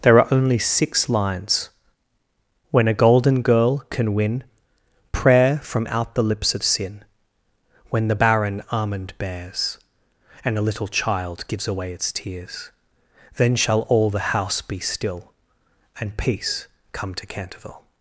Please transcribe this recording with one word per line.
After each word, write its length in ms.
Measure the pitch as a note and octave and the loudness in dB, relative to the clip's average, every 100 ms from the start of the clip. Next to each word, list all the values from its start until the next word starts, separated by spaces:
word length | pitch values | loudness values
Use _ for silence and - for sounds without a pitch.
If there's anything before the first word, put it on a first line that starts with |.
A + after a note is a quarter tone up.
There 160 | B2+ A#2 | 8 8
are 140 | - | 6
only 240 | C3+ C3 A#2+ | 2 2 2
six 520 | - - D#3 - - | 0 -2 -2 -2 0
lines: 600 | A2+ G2 F#2 G2+ - - _ _ _ _ _ _ _ _ _ _ | 0 0 -4 -4 -4 -4 _ _ _ _ _ _ _ _ _ _
"'When 160 | B2+ A2+ | 2 2
a 60 | |
golden 500 | G#2+ A#2 B2 C3+ C3 | 4 6 6 4 2
girl 400 | A#2+ A#2 A#2 C#3 - | 4 4 4 0 -6
can 240 | - A2+ | -2 0
win 280 | G#2 G#2+ B2 - _ _ _ _ _ _ | 0 0 -2 -8 _ _ _ _ _ _
Prayer 480 | - C3 B2+ B2+ D3 | 2 6 6 6 2
from 240 | - A#2 A2+ | -4 -6 -2
out 280 | A2+ A#2 | -4 -2
the 80 | - | 0
lips 320 | A2 G#2+ - | 0 0 -2
of 80 | G2+ | -2
sin, 420 | - - F#2+ G#2 - _ _ _ _ _ _ _ _ | -2 -2 -6 -10 -20 _ _ _ _ _ _ _ _
When 160 | A2+ A2 | -2 0
the 80 | |
barren 500 | G2+ A2+ A2 G#2 G2+ - | 2 2 2 0 -6 -4
almond 420 | A2+ G#2+ G2+ F#2+ - | -4 -2 -4 -8 -10
bears, 580 | F#2+ F2+ F2+ - - - _ _ _ _ _ - | -10 -8 -10 -8 -8 -8 _ _ _ _ _ -8
And 100 | B2+ | -4
a 100 | G#2+ | 0
little 220 | G#2+ G2+ G#2 | -2 -2 -4
child 600 | - - F#2+ F2+ F2 - | -4 -2 -2 -4 -10 -8
gives 200 | G#2 - | -6 -4
away 260 | F#2+ F#2 | -4 -6
its 180 | F2 - | -6 -8
tears, 580 | - G2+ F#2 F2 - - _ _ _ _ _ - - | -8 -10 -10 -12 -14 -16 _ _ _ _ _ -20 0
Then 180 | B2 | 2
shall 260 | B2 - A2 | 2 2 0
all 280 | A2 A#2 A2 | 2 2 2
the 260 | G2+ - A2 | 0 -2 -4
house 240 | G2 - | -4 -6
be 180 | - F#2 | -6 -8
still 540 | - - A2 F2+ - _ _ _ _ _ _ - | -8 -6 -6 -8 -14 _ _ _ _ _ _ -10
And 160 | G#2 | -8
peace 520 | - - G2+ - - - _ _ | -4 -2 -2 -6 -8 -12 _ _
come 240 | - F#2+ | -10 -10
to 100 | F#2+ | -10
Canterville.' 640 | - - F2 - - - _ _ | -12 -12 -12 -14 -18 -18 _ _